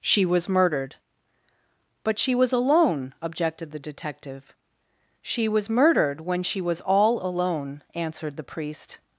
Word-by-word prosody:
"She 200 -3 +5
was 175 +1 +1
murdered." 175 -8 +1 1.1
"But 220 -1 0
she 255 +3 +2
was 250 0 +3
alone," 250 - +3
objected 165 -1 -4
the 155 - -8
detective. 140 -2 -10 0.7
"She 230 -2 -1
was 215 -1 0
murdered 225 - +4
when 180 +2 -2
she 180 +2 0
was 175 -2 -2
all 205 +3 +3
alone," 170 -6 -3
answered 160 -3 -5
the 155 - -10
priest. 155 -1 -9
175 Hz, 135 wpm, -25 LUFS, 150-215 Hz, 1.1 s, She